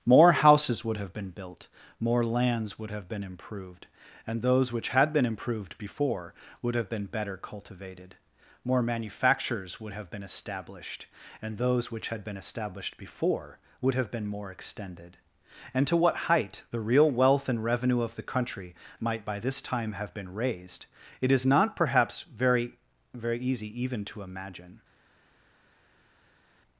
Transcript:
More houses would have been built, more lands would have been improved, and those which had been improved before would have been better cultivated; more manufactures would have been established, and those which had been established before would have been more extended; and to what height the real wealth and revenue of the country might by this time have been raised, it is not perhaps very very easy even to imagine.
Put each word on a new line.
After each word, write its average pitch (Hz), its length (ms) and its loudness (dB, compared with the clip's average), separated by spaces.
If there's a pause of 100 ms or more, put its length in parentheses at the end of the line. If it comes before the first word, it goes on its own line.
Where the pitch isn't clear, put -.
More 147 260 10
houses 147 520 6
would 110 140 -2
have 98 160 -8
been 101 160 -6
built, 90 380 -12 (320)
more 117 260 2
lands 117 540 0
would 110 100 -8
have 101 180 -8
been 101 160 -6
improved, 92 640 -10 (400)
and 113 160 -2
those 127 300 4
which 117 180 -4
had 143 240 4
been 139 140 4
improved 110 500 -6
before 101 560 -4 (300)
would 120 100 0
have 117 160 0
been 104 160 -4
better 101 320 -6
cultivated; 92 800 -14 (500)
more 127 160 4
manufactures 117 960 0
would 107 140 -10
have 104 160 -10
been 101 140 -10
established, 95 840 -10 (340)
and 110 200 -6
those 123 320 2
which 113 160 -6
had 101 160 -6
been 98 140 -8
established 98 600 -8
before 98 600 -4 (200)
would 127 140 2
have 123 160 0
been 110 160 -4
more 104 240 -6
extended; 90 680 -10 (520)
and 135 160 2
to 170 100 2
what 165 340 4
height 123 400 0
the 117 100 -2
real 135 300 6
wealth 131 360 4
and 117 160 0
revenue 120 380 2
of 113 140 -4
the - 80 -8
country 101 500 -4 (260)
might 113 240 -2
by 104 160 -4
this 120 240 -4
time 113 300 -4
have 104 240 -8
been 95 180 -10
raised, 98 540 -6 (340)
it 127 120 4
is 127 120 2
not 156 300 4
perhaps 127 480 2
very 120 540 0 (360)
very 117 280 -4
easy 123 260 -2 (160)
even 123 220 -4
to - 160 -10
imagine. 92 580 -12 (2000)